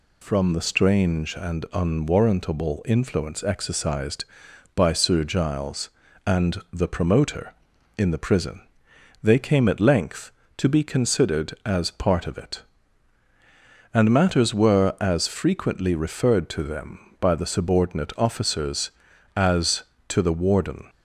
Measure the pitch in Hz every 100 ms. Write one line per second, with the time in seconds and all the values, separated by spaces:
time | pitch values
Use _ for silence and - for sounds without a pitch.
0 | _ _ - 101 92 82 - - 95 101
1 | 90 82 78 - 90 82 - 101 87 80
2 | 78 92 113 92 95 78 82 73 - 113
3 | 127 - 76 - 101 95 - 87 80 71
4 | 69 - - - - - _ - 87 80
5 | - 85 76 95 78 69 69 80 - _
6 | _ _ - 92 87 92 - 85 85 -
7 | 85 110 - - - _ _ _ _ -
8 | 95 80 - 95 73 50 _ _ _ -
9 | - _ 107 123 - 147 113 - 104 131
10 | - - - _ _ - - 151 147 135
11 | 120 - 117 78 76 - 113 92 85 _
12 | - 90 - 65 - - _ _ _ _
13 | _ _ _ _ _ _ _ - _ 113
14 | 110 123 185 139 113 104 110 98 95 -
15 | 98 85 - - 160 190 - - 92 82
16 | 80 - 127 107 78 - 73 76 71 -
17 | - _ 92 80 82 - 87 92 90 80
18 | 73 - 117 - 117 82 73 73 - _
19 | _ _ _ - 95 90 85 - - _
20 | _ - 87 82 92 98 82 - - _